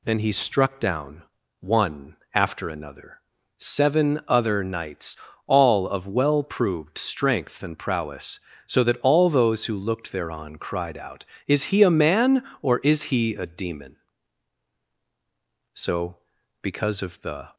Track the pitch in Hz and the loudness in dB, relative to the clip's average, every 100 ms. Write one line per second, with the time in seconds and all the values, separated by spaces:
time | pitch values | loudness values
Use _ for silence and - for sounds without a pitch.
0 | - 113 107 - - - 135 - 101 80 | -2 -2 0 -2 -2 0 0 0 -4 -2
1 | 71 78 _ _ _ _ 95 110 92 73 | -8 -16 _ _ _ _ 0 2 2 -4
2 | 69 - _ 101 98 - 87 78 76 69 | -16 -20 _ 0 0 -2 -10 -10 -12 -16
3 | - - _ _ _ _ - - 147 151 | -20 -20 _ _ _ _ -6 0 2 2
4 | 147 147 - 123 113 104 95 90 80 73 | 0 -2 2 2 2 -2 -2 -6 -8 -8
5 | - - - - - 139 131 104 95 98 | -10 -10 -18 -20 2 6 6 4 2 -4
6 | 95 107 147 151 143 - 110 85 73 - | -2 0 2 0 -2 -2 -2 -2 -6 -6
7 | - - 139 107 76 - 92 80 - 92 | -6 -2 0 0 -4 -12 -12 -8 -4 -2
8 | 78 69 - - _ - - 131 117 120 | -4 -8 -8 -10 _ -20 -2 2 2 2
9 | 131 160 180 147 117 110 - 104 101 113 | 4 4 4 4 4 2 -2 -4 -4 -4
10 | - 92 85 78 78 76 - 98 85 73 | -6 -6 -6 -8 -12 -12 -8 -6 -6 -10
11 | 69 69 - - - 143 - 202 190 160 | -14 -16 -20 -16 0 0 2 4 6 6
12 | 151 202 254 262 - - 139 123 139 151 | 4 4 4 2 0 -6 0 2 2 0
13 | - 123 113 101 87 82 90 76 69 _ | 0 0 0 -4 -8 -6 -8 -8 -12 _
14 | _ _ _ _ _ _ _ _ _ _ | _ _ _ _ _ _ _ _ _ _
15 | _ _ _ _ _ _ _ - - 87 | _ _ _ _ _ _ _ -6 -2 -2
16 | 87 - _ _ _ _ 98 - 107 104 | -4 -8 _ _ _ _ -10 -4 -4 -2
17 | 92 - 82 71 67 | -6 -8 -10 -10 -14